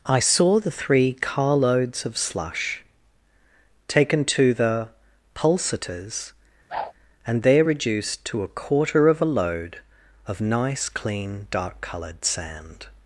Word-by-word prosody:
I 130 -2 +3
saw 180 - +6
the 180 -6 -4
three 130 -4 +2
carloads 125 -3 +1
of 115 - -10
slush - - -3 1.0
taken 150 0 +3
to 135 -2 +4
the 115 -1 -1 0.5
"pulsators" 110 - -2 0.9
and 115 0 -1
there 140 +6 +6
reduced 125 -10 -2
to - - -4
a - - -7
quarter 150 +2 +2
of 160 +1 +3
a 160 - +2
load 85 - -3 0.5
of 105 +1 -7
nice 120 +5 -1
clean 100 -2 -7
dark 90 -2 -5
colored 85 -1 -10
sand. 80 -1 -4
125 Hz, 120 wpm, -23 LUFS, 100-145 Hz, 1.0 s, saw